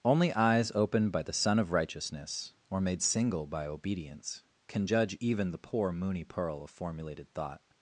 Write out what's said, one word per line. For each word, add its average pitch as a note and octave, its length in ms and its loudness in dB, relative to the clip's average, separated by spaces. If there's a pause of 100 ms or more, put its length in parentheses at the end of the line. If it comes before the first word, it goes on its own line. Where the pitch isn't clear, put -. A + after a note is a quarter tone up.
Only D#3 300 6
eyes A2+ 400 4
opened G#2+ 380 4
by F2 100 0
the D#2 120 -6
sun G#2+ 260 2
of F2+ 120 0
righteousness, - 800 -2 (180)
or F#2+ 100 -2
made F2+ 220 0
single G#2+ 420 0
by D2 220 -6
obedience, D2+ 760 -8 (240)
can G2+ 200 -2
judge G#2 340 2
even G#2 320 0
the D#2+ 60 -8
poor G2+ 340 -2
moony F2+ 320 -4
pearl D#2 400 -4
of D2 80 -16
formulated D#2 640 -10
thought. D2 280 -8 (200)